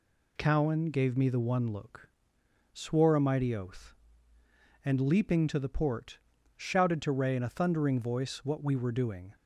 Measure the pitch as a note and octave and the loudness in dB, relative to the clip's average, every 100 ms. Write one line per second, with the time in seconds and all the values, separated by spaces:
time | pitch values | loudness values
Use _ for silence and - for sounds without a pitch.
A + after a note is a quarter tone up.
0 | _ _ _ - D3+ D3+ D#3 D#3 D#3+ C#3+ | _ _ _ -2 2 2 2 0 0 0
1 | C3 B2 C3 A#2+ A#2 B2 A#2+ G2+ - - | 0 2 0 0 0 0 -2 -6 -12 -20
2 | - _ _ _ _ _ _ - - D#3 | -20 _ _ _ _ _ _ -18 -2 4
3 | D#3+ D3+ C#3 C3+ B2 A2 F#2+ - - _ | 4 4 2 2 0 -4 -8 -16 -20 _
4 | _ _ _ - _ _ _ _ C#3 C3 | _ _ _ -20 _ _ _ _ -2 0
5 | C3+ F#3 - E3+ D#3 D3+ C3 - D#3 A#2 | 2 2 2 2 2 -2 -4 -2 -2 -2
6 | - - _ _ _ _ - F#3 F#3 E3 | -10 -20 _ _ _ _ -2 2 2 2
7 | - C3+ C3 B2+ A#2+ - F3+ D#3+ C#3+ B2+ | 0 0 0 0 -2 0 0 2 2 0
8 | A#2 B2 C3+ - C3 D3+ C#3+ C3+ B2 A#2+ | -2 -4 -4 -6 -6 -4 -2 0 0 -2
9 | A#2+ F#2 F#2 - | -2 -4 -14 -20